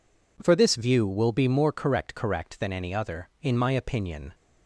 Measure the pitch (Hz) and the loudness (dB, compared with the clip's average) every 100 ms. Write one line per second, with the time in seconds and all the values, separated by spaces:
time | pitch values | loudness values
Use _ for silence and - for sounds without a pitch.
0 | _ _ _ - - 175 233 123 117 127 | _ _ _ -4 2 4 4 2 2 2
1 | 101 98 117 117 127 131 151 - 147 123 | 2 2 0 2 2 2 0 0 -2 -2
2 | - - 110 87 - - 101 92 90 98 | -4 -6 -4 -4 -6 -8 -6 -4 -4 -6
3 | 107 80 - _ 143 120 123 131 - 123 | -6 -8 -12 _ -2 0 2 0 -2 -4
4 | 95 76 71 - _ _ | -4 -8 -12 -16 _ _